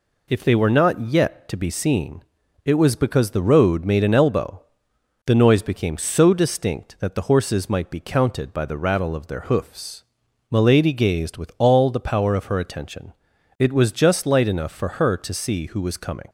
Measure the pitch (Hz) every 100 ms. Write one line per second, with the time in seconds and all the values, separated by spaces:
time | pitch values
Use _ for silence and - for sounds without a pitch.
0 | _ _ _ 127 - 113 107 127 175 -
1 | 113 160 131 - - 95 90 - 156 120
2 | 73 69 _ _ _ _ - 151 156 117
3 | - 135 113 104 92 156 101 82 90 101
4 | 104 113 151 98 - 95 _ _ _ _
5 | _ _ - 117 117 107 - 98 87 76
6 | - - 170 180 165 - 107 73 - -
7 | 98 - - 135 - 104 - 98 85 85
8 | - 135 127 - 67 78 76 76 90 98
9 | 85 80 73 65 - 117 - - - -
10 | _ _ _ _ _ 113 113 139 160 127
11 | 107 85 80 - 82 _ 120 127 135 120
12 | - 110 101 98 - 95 87 - 71 -
13 | 85 _ _ _ _ _ 127 135 117 -
14 | 160 180 143 135 110 92 78 - 92 -
15 | 151 92 - 95 - 98 76 104 90 -
16 | - 78 -